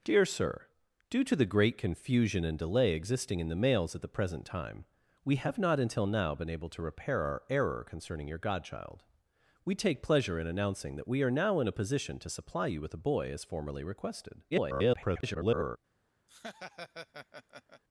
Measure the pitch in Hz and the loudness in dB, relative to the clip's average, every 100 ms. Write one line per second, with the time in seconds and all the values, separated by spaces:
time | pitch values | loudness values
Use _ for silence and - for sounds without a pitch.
0 | - 214 185 - 78 - - _ _ _ | 4 4 4 2 -2 -2 -12 _ _ _
1 | _ 240 262 190 101 101 107 - 98 80 | _ -2 2 4 4 6 6 4 -2 -2
2 | - 120 110 92 82 78 80 113 117 80 | 2 4 4 2 0 0 0 2 4 2
3 | 92 127 - 90 82 85 127 113 82 78 | 0 -4 -2 -2 0 2 4 4 2 -4
4 | - - 95 78 - 90 60 52 - _ | -6 -2 -2 -2 -6 -6 -6 -10 -16 _
5 | _ _ 139 139 - 262 180 147 117 - | _ _ 0 0 0 0 2 4 2 2
6 | 101 107 87 73 82 82 82 - 82 - | 2 2 0 0 -4 -4 -6 -6 -6 -6
7 | - 120 73 71 - 139 104 60 - 82 | -4 0 0 -2 -2 0 2 -2 -6 -12
8 | - 80 73 80 107 92 - 53 50 - | -8 -6 -6 -4 -2 -4 -6 -12 -12 -16
9 | _ _ _ _ _ _ - 202 202 135 | _ _ _ _ _ _ -4 0 0 0
10 | - 151 113 82 82 90 101 95 71 71 | 4 4 4 -2 -2 0 0 -2 -6 -8
11 | - 131 131 131 208 180 110 - 104 139 | -2 0 2 2 2 2 2 0 0 0
12 | - - - - - 175 175 78 76 82 | -2 -8 -8 -10 -6 -4 -2 -2 -6 -4
13 | 135 131 65 71 - 82 73 71 78 101 | 0 0 0 -6 -6 -6 -4 -6 -6 -6
14 | 208 - - - _ - 76 67 110 123 | -8 -8 -14 -18 _ 0 0 2 2 2
15 | - 87 - - 92 - 67 57 _ _ | 0 -2 -2 0 2 2 0 -6 _ _
16 | _ _ _ - 226 - 185 - 170 170 | _ _ _ -16 -16 -14 -16 -14 -14 -14
17 | 160 147 139 147 _ 143 _ 156 _ | -14 -16 -16 -20 _ -20 _ -20 _